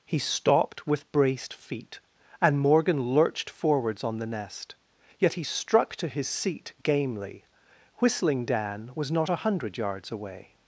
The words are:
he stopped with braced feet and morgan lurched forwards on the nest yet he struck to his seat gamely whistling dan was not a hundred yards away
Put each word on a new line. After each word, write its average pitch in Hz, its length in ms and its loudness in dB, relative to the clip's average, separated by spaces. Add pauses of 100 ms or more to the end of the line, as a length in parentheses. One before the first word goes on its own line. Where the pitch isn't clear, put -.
he 156 140 -2
stopped - 680 0
with 143 240 -2
braced 135 420 0
feet - 460 -12 (420)
and 147 180 6
morgan 151 420 4
lurched 143 480 2
forwards 127 540 0
on 113 160 -2
the 113 60 -4
nest 110 500 -10 (440)
yet 170 140 4
he 170 100 -6
struck - 540 2
to 170 100 -6
his 135 200 -4
seat - 460 -6 (100)
gamely 120 640 -2 (520)
whistling 156 480 0
dan 110 500 -4
was 147 160 -4
not 165 180 0
a 175 80 0
hundred 170 400 -4
yards 101 340 -4
away 101 400 -10 (160)